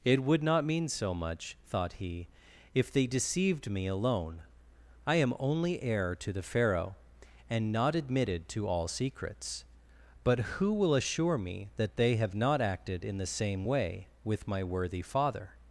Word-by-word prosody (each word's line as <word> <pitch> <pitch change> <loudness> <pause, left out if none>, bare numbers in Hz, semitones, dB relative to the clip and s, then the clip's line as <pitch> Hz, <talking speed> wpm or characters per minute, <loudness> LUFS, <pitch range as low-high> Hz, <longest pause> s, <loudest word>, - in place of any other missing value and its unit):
"It 130 +1 +5
would 155 +4 +5
not 160 0 +4
mean 160 +1 +1
so 105 -8 -1
much," 85 0 -6
thought 90 -1 -2
he, 85 -2 -8 0.5
"if 130 -1 +2
they 135 -2 +4
deceived 140 - +1
me 95 -2 -2
alone; 95 -5 -1 0.6
I 150 +3 +4
am 140 -7 +4
only 160 +6 0
heir 100 -8 0
to 100 - -6
the 95 - -4
pharaoh, 95 -2 +1 0.5
and 110 -2 0
not 115 +8 +3
admitted 125 - 0
to 105 -2 -3
all 85 -3 0
secrets. 80 - -5 0.6
But 125 0 +5
who 195 - +1
will 190 -8 +4
assure 165 +6 +2
me 100 0 -7
that 110 -2 -1
they 120 0 +5
have 110 -3 0
not 130 +8 +3
acted 95 -2 -2
in 100 -1 -5
the 95 - -3
same 100 0 -2
way 125 -7 -1 0.2
with 110 -1 -2
my 95 -2 -2
worthy 90 0 -3
father? 135 +5 -1
110 Hz, 170 wpm, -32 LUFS, 95-135 Hz, 0.6 s, It